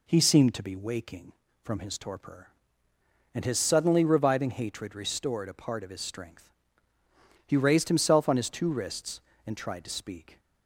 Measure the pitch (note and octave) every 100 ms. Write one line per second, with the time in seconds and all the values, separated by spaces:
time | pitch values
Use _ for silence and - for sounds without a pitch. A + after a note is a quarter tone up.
0 | _ E3+ - D#3 C3 - G2 F#2+ G#2 A#2+
1 | - F#2 F2 _ _ _ - G2+ G2+ -
2 | A2 F#2+ - F2+ - _ _ _ _ _
3 | _ _ _ B2 A#2 A#2 - D#3 E3 E3+
4 | D#3+ D#3 C#3 C3+ C3 A#2 A2+ - G#2+ G2+
5 | G2+ - C#3+ A2+ F#2+ - - A2+ F#2+ F#2
6 | - - E2+ - _ _ _ _ _ _
7 | _ _ _ _ _ C#3+ C#3 D#3+ - E3
8 | - D#3 D3+ B2+ A2+ - F3 C3 F2+ -
9 | - - _ _ - G#2+ - F2+ - -
10 | - E2+ - - _ _